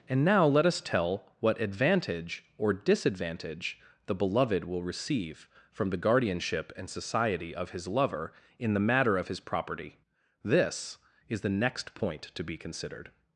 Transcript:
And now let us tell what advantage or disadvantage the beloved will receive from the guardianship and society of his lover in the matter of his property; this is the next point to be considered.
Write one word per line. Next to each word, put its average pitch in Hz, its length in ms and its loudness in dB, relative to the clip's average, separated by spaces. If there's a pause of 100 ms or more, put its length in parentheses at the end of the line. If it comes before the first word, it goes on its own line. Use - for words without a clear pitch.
And 135 180 4
now 190 200 6
let 147 200 6
us 175 160 2
tell 90 580 0
what 110 220 2
advantage 101 960 0
or 104 160 2
disadvantage 92 1040 -2 (260)
the 101 100 -2
beloved 101 500 2
will 87 180 -4
receive 87 680 -4 (220)
from 98 180 -2
the 90 80 0
guardianship 92 800 2
and 92 140 -10
society 90 680 -4
of 87 160 -6
his 90 160 -8
lover 92 460 -2 (260)
in 113 140 0
the 101 60 4
matter 113 380 4
of 87 100 -2
his 92 120 -6
property; 82 560 -6 (480)
this 113 540 0 (300)
is 110 160 -4
the 107 80 -2
next 107 460 -2
point 80 280 -4 (120)
to 90 100 -6
be 82 140 -8
considered. 82 520 -12 (240)